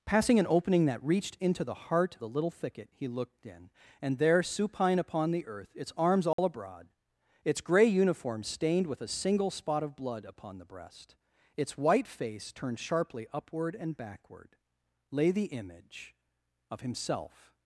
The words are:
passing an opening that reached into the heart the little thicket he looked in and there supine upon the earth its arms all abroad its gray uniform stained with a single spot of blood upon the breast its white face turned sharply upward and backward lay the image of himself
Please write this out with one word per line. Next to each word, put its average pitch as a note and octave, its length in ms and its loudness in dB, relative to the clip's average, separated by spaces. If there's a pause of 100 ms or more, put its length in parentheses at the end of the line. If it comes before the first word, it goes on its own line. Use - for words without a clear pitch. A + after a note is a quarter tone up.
passing A3 340 6
an E3+ 100 4
opening F3 360 6
that B2 180 0
reached F3 360 -2
into F3+ 240 0
the A#2+ 100 -6
heart E3+ 460 0
the A2+ 80 -8
little D3 220 -2
thicket A#2 420 -10
he C#3 160 -8
looked A#2+ 380 -8
in F2 240 -18 (300)
and C3+ 180 -2
there E3 260 6
supine F#3 560 0
upon E3 320 -2
the E3+ 140 -4
earth G2+ 280 -12
its - 240 -10
arms F3 280 4
all E3+ 180 0
abroad F#2+ 440 -6 (560)
its - 180 0
gray F#3+ 240 6
uniform F3 580 2
stained E3+ 420 0
with C#3 160 -6
a A2 60 -8
single G3 420 0
spot D3+ 340 -4
of C#3+ 120 -8
blood A#2+ 300 -8
upon G2 320 -14
the F2 80 -16
breast - 500 -18 (400)
its - 220 -4
white E3 280 4
face G#2+ 460 -10
turned B2 260 -6
sharply E3 540 -4
upward D#3+ 440 -6
and D#3+ 200 -6
backward F#2+ 600 -16 (540)
lay D3+ 220 2
the G3+ 140 -2
image F#2+ 680 -14 (560)
of - 120 -10
himself A2+ 720 -6 (120)